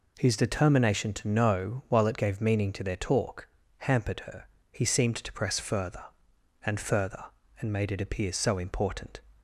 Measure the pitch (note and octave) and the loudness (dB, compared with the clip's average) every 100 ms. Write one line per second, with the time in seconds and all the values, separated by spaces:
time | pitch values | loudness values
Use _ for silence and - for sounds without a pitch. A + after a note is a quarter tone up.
0 | _ - C3 A2+ A#2+ - D3+ C#3 A#2 G2+ | _ 0 0 2 0 4 6 6 4 2
1 | G#2+ F#2+ G#2+ G#2+ A#2 F#2 F#2+ B2+ - A#2 | -4 -4 0 2 4 2 -2 -8 2 4
2 | G#2+ - G#2 G2 A2 A2 G2+ - F#2+ F2+ | 4 2 -2 0 0 2 0 -2 -6 -4
3 | - C3+ - - - _ _ _ - B2+ | 2 2 2 -10 -20 _ _ _ 0 0
4 | - F2+ - - - _ _ - B2 - | 0 -8 -10 -16 -20 _ _ -4 0 2
5 | A#2+ A2 - - G2+ - - G#2 F2+ - | 2 0 -8 -4 -4 -4 -2 -4 -4 -10
6 | - _ _ _ _ _ - G#2 - G#2+ | -18 _ _ _ _ _ -6 -4 0 0
7 | F#2+ - - _ _ - A2+ G2+ G2+ G2 | 0 -6 -16 _ _ -8 -4 -2 -2 -4
8 | - - G2 - - F#2+ F2+ - G2 - | -4 -4 -4 -2 -2 -2 -4 -2 -2 -2
9 | - - - - | -12 -18 -20 -20